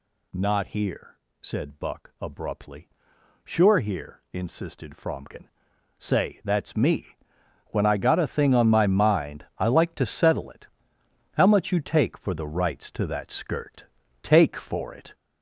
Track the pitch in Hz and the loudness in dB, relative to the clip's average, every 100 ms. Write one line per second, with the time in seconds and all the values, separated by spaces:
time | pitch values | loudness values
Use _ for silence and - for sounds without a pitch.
0 | _ _ _ 87 101 104 95 104 104 - | _ _ _ -4 0 0 -2 -2 -2 -4
1 | - _ _ _ - 104 73 71 78 - | -14 _ _ _ -8 -6 -6 -6 -6 -6
2 | - _ 82 73 78 71 - 71 - _ | -14 _ -10 -6 -6 -8 -12 -16 -18 _
3 | _ _ _ _ - - 190 196 104 87 | _ _ _ _ -8 4 4 4 0 -4
4 | 69 - _ 90 90 - 90 - 78 - | -6 -16 _ -6 -6 -8 -10 -10 -14 -10
5 | 87 71 71 - - _ _ _ _ _ | -8 -8 -10 -16 -18 _ _ _ _ _
6 | - 120 95 - 101 101 - 110 139 139 | -2 0 0 -6 -2 -2 -2 0 2 0
7 | - _ _ _ _ _ _ 107 104 104 | -6 _ _ _ _ _ _ 0 2 2
8 | 120 170 151 - 143 123 113 110 101 95 | 2 0 0 0 2 4 4 4 4 4
9 | 107 95 73 73 - _ 101 135 170 - | 2 2 -4 -12 -18 _ 0 2 0 -2
10 | 123 - 165 123 - - - _ _ _ | -4 2 2 2 -6 -16 -20 _ _ _
11 | _ _ _ - 196 208 - 180 - 160 | _ _ _ 2 4 4 2 -4 0 0
12 | 101 - - 82 76 80 87 - - - | 0 -4 -6 -4 -4 -2 -2 -2 -10 -6
13 | 90 73 71 - - 73 - - - _ | -4 -4 -8 -12 -6 -8 -8 -20 -20 _
14 | _ _ - 156 175 - - 90 62 55 | _ _ 4 6 6 0 -6 -6 -6 -12
15 | - - _ _ | -20 -20 _ _